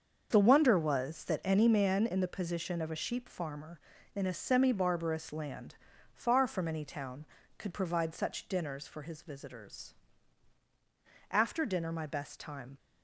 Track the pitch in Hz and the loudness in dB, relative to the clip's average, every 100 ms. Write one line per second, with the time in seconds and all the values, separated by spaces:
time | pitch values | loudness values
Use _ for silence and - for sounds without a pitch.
0 | _ _ _ 208 202 285 277 185 156 139 | _ _ _ 6 8 8 6 4 2 0
1 | 135 165 - 170 185 196 233 214 196 190 | -2 -6 -2 -2 2 4 6 6 4 2
2 | 220 190 185 - 165 170 - 175 160 156 | 0 0 -2 -2 -4 -4 -4 -4 -4 -4
3 | - 240 - - 160 147 156 175 - - | -4 -6 -6 -8 -6 -6 -12 -16 -20 -20
4 | - 202 185 175 - 254 262 202 180 170 | -10 -4 -4 -4 2 4 4 4 0 0
5 | 165 160 - 156 147 123 135 - - - | 0 -2 -4 -6 -6 -8 -12 -18 -20 -20
6 | - - - 254 262 - 165 160 147 156 | -20 -6 2 2 2 0 -2 -2 -6 -8
7 | 135 131 151 - _ - 196 - 175 170 | -8 -10 -14 -20 _ -8 -8 -2 0 2
8 | 165 - 202 - - 185 156 139 - 151 | 0 -2 -4 -4 -4 -2 -2 -6 -8 -10
9 | 147 156 - 135 139 123 107 - - - | -10 -12 -10 -10 -10 -12 -14 -16 -16 -20
10 | _ _ _ _ _ _ _ _ _ _ | _ _ _ _ _ _ _ _ _ _
11 | _ - _ 202 233 - 269 180 165 165 | _ -20 _ 0 0 0 0 0 -2 -4
12 | 151 147 143 - - 143 123 139 _ _ | -4 -6 -6 -12 -12 -10 -12 -16 _ _